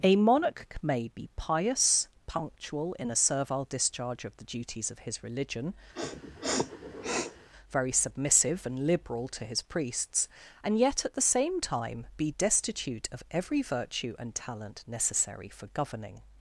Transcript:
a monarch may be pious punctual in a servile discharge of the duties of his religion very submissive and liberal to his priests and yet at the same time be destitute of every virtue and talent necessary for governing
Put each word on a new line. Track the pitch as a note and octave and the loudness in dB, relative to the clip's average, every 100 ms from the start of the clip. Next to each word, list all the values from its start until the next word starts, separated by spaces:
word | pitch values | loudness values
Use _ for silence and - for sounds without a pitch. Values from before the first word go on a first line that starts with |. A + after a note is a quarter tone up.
a | F#3+ | 8
monarch | G3 G#3+ C4+ F4 - - - | 8 8 8 4 -2 -10 -4
may | D3+ B2+ A#2 | 0 0 -2
be | - - | -10 -10
pious | - - D#3+ G3+ B3+ - - - _ | -8 0 2 2 4 4 4 2 _
punctual | - E3 D#3 - - D3 E3 | -6 -4 -4 -10 -6 -4 -4
in | - B2 | -4 -2
a | |
servile | A2+ - C#3 C#3 C3+ | 2 4 2 0 -2
discharge | C3+ C3 - - B2 B2 | -2 0 0 0 -6 -6
of | G#2+ - | -8 -12
the | |
duties | A2 A#2+ A#2+ A2+ A2 | -10 -8 -6 -6 -6
of | A#2 | -6
his | - - | -8 -8
religion | A2+ A#2+ C#3+ A#2 D3 - - - - - - - - - - - - - - - - - - - - | -6 -6 -4 -4 -6 -8 -12 -8 -8 -8 -16 -6 -2 0 -2 -6 -14 -10 -4 -2 -4 -10 -20 -20 -2
very | C#3+ C3 | 0 2
submissive | - B2 - C#3+ - B2+ F3+ B2 | 2 0 -2 4 4 4 0 -4
and | B2+ C#3+ | 0 2
liberal | F3 - A#2 C3 | 2 2 -6 -4
to | - | -8
his | A2 A2+ | -6 -6
priests | - F3 B2+ - - - - - - - | -2 -2 -2 -4 -2 0 -2 -6 -20 -6
and | - A3 | 0 4
yet | C4 - - | 4 4 -4
at | |
the | - | 0
same | - B3 D4+ F#4 | 2 4 2 0
time | - B2 A#2 A#2 A#2+ - | 0 -2 -2 -6 -10 -4
be | D3+ | -4
destitute | - E3+ - - - - A2+ - | 2 4 4 2 -6 -6 -6 -8
of | B2 - | -10 -4
every | E3 F3+ D4 | -4 0 -2
virtue | B3+ B2 A#2+ - A#2+ G#2 | 0 -2 -2 -4 -6 -6
and | A#2+ | -8
talent | - - A2 G#2 - - | -6 -8 -8 -8 -12 -10
necessary | A#2 - - - G2 G2 | -2 0 0 -2 -4 -12
for | - G2+ | -12 -8
governing | - C#3+ A2+ G#2 G#2 - - | -4 -4 -4 -10 -14 -18 -20